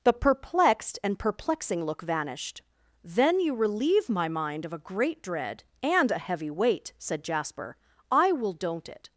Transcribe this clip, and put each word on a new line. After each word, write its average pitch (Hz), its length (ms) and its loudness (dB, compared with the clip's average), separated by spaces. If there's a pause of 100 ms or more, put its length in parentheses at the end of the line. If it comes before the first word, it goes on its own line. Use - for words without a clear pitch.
The 240 100 6
perplexed 269 880 2
and 202 160 -2
perplexing 202 680 -2
look 156 160 -4
vanished. 156 600 -4 (420)
"Then 262 360 2
you 311 160 0
relieve 226 540 2
my 180 180 2
mind 156 380 -2
of 160 80 -6
a 170 40 -6
great 220 440 -2
dread, 147 420 -6 (200)
and 320 280 2
a - 60 0
heavy 160 320 -4
weight," 190 480 0
said 156 260 -6
Jasper; 147 540 -6 (340)
"I 349 220 4
will 226 200 -2
don't 165 360 -4
it." - 180 -16 (100)